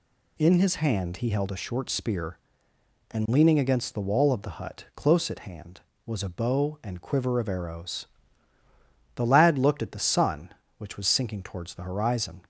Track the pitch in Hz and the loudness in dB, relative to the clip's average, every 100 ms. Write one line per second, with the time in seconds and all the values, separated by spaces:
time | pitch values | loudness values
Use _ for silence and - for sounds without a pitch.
0 | _ _ _ _ 156 175 190 - 151 101 | _ _ _ _ 4 6 4 2 0 0
1 | 87 90 120 104 98 92 - 120 127 - | -2 -2 -2 0 -2 -4 -4 -4 -4 -6
2 | - 95 82 - _ _ _ _ _ _ | -2 -2 -4 -10 _ _ _ _ _ _
3 | _ 113 107 131 160 156 131 127 - - | _ -4 0 4 6 6 2 0 -2 -6
4 | 98 107 143 120 101 - - - - - | -2 2 2 0 -4 -8 -10 -12 -20 -2
5 | 147 170 - - - 85 78 90 _ _ | 4 4 2 -8 -10 -12 -14 -20 _ _
6 | - 107 95 87 117 135 147 151 104 90 | -8 -6 -6 -2 0 2 0 -4 -10 -10
7 | - 139 127 123 107 92 85 85 85 - | -2 -2 0 0 0 -2 -4 -8 -10 -10
8 | - _ _ _ _ _ _ _ _ _ | -12 _ _ _ _ _ _ _ _ _
9 | _ - 117 139 170 143 135 147 110 104 | _ -4 4 8 6 6 2 2 -6 -4
10 | - - 135 76 87 - _ _ 107 - | -2 2 0 -2 -12 -20 _ _ -10 -6
11 | 98 - 117 104 - 92 85 - 92 95 | -2 -2 -2 -6 -8 -10 -10 -8 -6 0
12 | 110 123 80 85 | 0 0 -4 -10